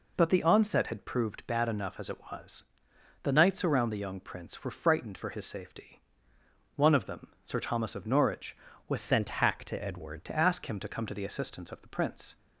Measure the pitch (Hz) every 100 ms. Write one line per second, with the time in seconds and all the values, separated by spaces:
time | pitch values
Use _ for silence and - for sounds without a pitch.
0 | _ - 165 190 160 214 214 135 - 107
1 | - 123 110 - - 117 117 107 95 -
2 | 104 - - 76 - - _ _ _ _
3 | - _ 147 139 180 185 175 139 120 107
4 | 98 95 - 92 85 - 123 - 170 160
5 | 120 95 104 107 - 98 92 - - -
6 | _ _ _ _ _ _ _ - 147 143
7 | 98 87 - _ - 120 - 120 110 104
8 | 95 135 127 92 - - - - _ 135
9 | - 120 107 - 117 - - 110 98 92
10 | 76 78 - 156 170 175 - 104 104 -
11 | 110 101 98 - - - - 95 - -
12 | 139 - - - _ _